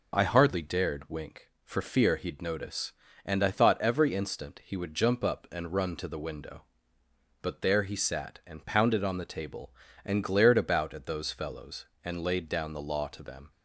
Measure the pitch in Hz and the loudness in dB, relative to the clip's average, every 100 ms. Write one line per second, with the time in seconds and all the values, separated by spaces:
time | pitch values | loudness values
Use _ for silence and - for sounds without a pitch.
0 | _ 98 98 120 139 90 76 90 90 71 | _ 0 4 6 6 2 -2 0 0 -2
1 | - 80 78 - _ _ - - - 131 | -6 -8 -8 -14 _ _ -6 -6 0 4
2 | 104 80 90 76 85 80 80 - - _ | 4 4 -4 -6 -6 -4 -6 -8 -8 _
3 | _ - - 98 98 - 113 95 113 123 | _ -14 -4 0 0 6 4 6 0 2
4 | 151 98 98 - 71 - - 95 87 80 | 2 2 -4 -6 -10 -12 -8 -6 -6 2
5 | 113 123 95 78 - 85 85 95 92 85 | 2 2 -2 -4 -8 -8 -2 0 0 -4
6 | 87 78 80 76 73 - _ _ _ _ | -6 -6 -6 -8 -12 -16 _ _ _ _
7 | _ _ _ _ 90 - 95 104 95 101 | _ _ _ _ -6 -2 2 2 0 -2
8 | - 80 69 - - 78 - 107 113 110 | -2 -2 -6 -16 -16 -14 0 2 4 2
9 | 98 92 87 - 78 - - - - - | 0 -4 -6 -8 -8 -10 -14 -18 -20 -16
10 | - 101 95 98 117 113 87 85 78 78 | -2 -2 2 6 8 6 2 0 0 -8
11 | 73 78 78 - 80 62 69 - - _ | -6 -6 -6 -6 -8 -8 -14 -16 -18 _
12 | 90 87 85 92 78 85 78 76 73 76 | -8 -4 -2 -2 -2 -4 -4 -6 -4 -2
13 | 73 - 71 65 71 _ | -4 -8 -14 -14 -18 _